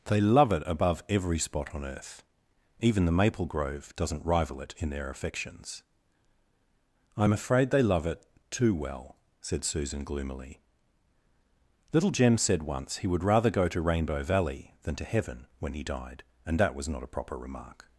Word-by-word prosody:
They 105 - +2
love 110 +5 +7
it 80 -6 +1
above 85 0 0
every 90 -5 0
spot - - -3
on 70 -2 -8
earth. 70 0 -11 0.6
Even 110 -5 +4
the 85 - +2
maple 95 +1 +3
grove 70 -3 -5
doesn't 75 - -4
rival 85 -1 +1
it - - -11
in 80 - -4
their 70 -2 -6
affections." - - -8 1.3
"I 105 - +3
am 105 0 +6
afraid 125 +5 +3
they 140 0 +5
love 90 -8 +2
it 85 - -5 0.2
too 115 -4 +3
well," 65 -4 -8 0.2
said - - -4
Susan 70 0 -2
gloomily. 65 -2 -8 1.3
"Little 170 +5 +4
Jem 120 -2 +6
said 90 -7 +3
once 70 -3 -5
he - - -3
would 90 -1 0
rather 110 +3 +5
go 95 -4 +2
to 85 0 -3
Rainbow 80 -3 0
Valley 85 -6 -1
than - - -5
to - - -7
heaven 65 +2 -3
when - - -7
he 75 -1 -8
died, 65 -3 -9 0.2
and 80 +1 -1
that - - +4
was 70 +2 -7
not 70 -6 -6
a - - -17
proper - - -7
remark." 60 -1 -14
80 Hz, 175 wpm, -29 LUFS, 70-100 Hz, 1.3 s, love